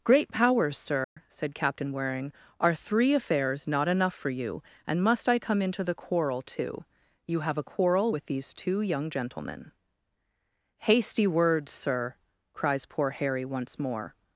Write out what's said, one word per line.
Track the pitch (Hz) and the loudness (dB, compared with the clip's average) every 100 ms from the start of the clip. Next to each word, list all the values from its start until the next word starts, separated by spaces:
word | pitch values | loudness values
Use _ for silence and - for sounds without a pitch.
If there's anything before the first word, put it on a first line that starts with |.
"Great | - 277 - | 6 4 4
Powers, | 196 247 254 151 147 | 2 4 4 0 -2
sir!" | - 139 131 - _ | -2 -2 -2 -8 _
said | - 151 | -8 -8
Captain | - 143 - 139 | -2 -2 -2 -4
Waring, | 135 135 131 139 - - _ | -2 -4 -4 -6 -10 -20 _
"are | 170 | 2
three | 160 - 214 254 | 2 0 2 4
affairs | 285 - 151 135 139 - | 2 2 0 2 -2 0
not | 143 156 | 2 2
enough | 185 185 | 2 2
for | - 143 | 0 -4
you, | 127 117 80 - - - | -4 -4 -6 -12 -12 -4
and | 165 | 2
must | 202 240 - | 2 2 2
I | 240 | 0
come | - 202 | 0 0
into | 185 185 | 0 -2
the | 180 | -4
quarrel, | 170 - 175 147 127 | -4 -2 0 0 -2
too? | - - 123 - - _ _ _ - | -6 -6 -6 -6 -14 _ _ _ -4
You | 165 | -2
have | 151 147 | -2 -4
a | |
quarrel | - - 180 185 226 | -4 0 2 4 2
with | 151 - | -2 -2
these | 135 - | -6 -6
two | - - 196 | -6 -2 -2
young | 208 143 156 | 0 -2 -2
gentlemen." | 143 123 - 76 76 - _ _ _ _ _ _ _ _ _ _ _ | -4 -4 -6 -10 -10 -16 _ _ _ _ _ _ _ _ _ _ _
"Hasty | - 240 214 - 202 | 4 4 4 0 2
words, | 165 170 160 143 | 4 2 2 -2
sir!" | - 147 127 123 - _ _ _ | -6 -4 -2 -4 -10 _ _ _
cries | - 151 139 | -4 -2 -2
poor | - - 139 | -4 -2 -2
Harry | - 139 131 | 0 -2 -2
once | 131 131 123 - | -4 -6 -6 -6
more. | 139 113 92 _ _ | -4 -4 -8 _ _